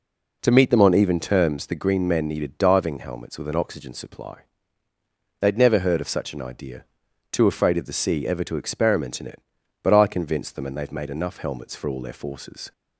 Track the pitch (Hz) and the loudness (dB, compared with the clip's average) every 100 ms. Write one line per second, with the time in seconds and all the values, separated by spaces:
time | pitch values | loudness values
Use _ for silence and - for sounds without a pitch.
0 | _ _ _ _ - 123 135 113 98 90 | _ _ _ _ 4 6 6 6 6 6
1 | 92 87 - 98 82 71 - 80 95 95 | 4 0 2 2 2 0 -6 -4 0 0
2 | 90 85 78 76 73 _ 92 95 82 69 | 0 0 -2 -4 -6 _ 4 4 2 -6
3 | 69 60 58 - 76 80 76 - 71 60 | -10 -12 -14 -10 -4 -2 -4 -8 -14 -14
4 | - - 50 50 _ _ _ _ _ _ | -16 -14 -14 -14 _ _ _ _ _ _
5 | _ _ _ _ 101 104 123 107 90 82 | _ _ _ _ 0 4 4 4 2 0
6 | 71 - - 73 64 64 65 62 _ _ | -2 -6 -6 -10 -10 -10 -12 -12 _ _
7 | _ _ _ - 107 - 95 87 69 - | _ _ _ 2 2 4 2 2 -4 -6
8 | - 80 64 85 87 80 - - 113 98 | -2 -2 -2 -4 -4 -6 -6 0 0 2
9 | 65 - 65 - _ _ _ _ 92 104 | -2 -8 -12 -14 _ _ _ _ 4 6
10 | 104 92 78 76 - - 67 69 73 76 | 6 0 -2 -4 -4 -10 -8 -6 -6 -8
11 | 71 73 87 - 76 64 62 - 76 65 | -8 -6 -6 -6 -8 -8 -12 -8 -6 -6
12 | 62 - 71 69 - - - _ _ | -8 -10 -12 -10 -16 -16 -18 _ _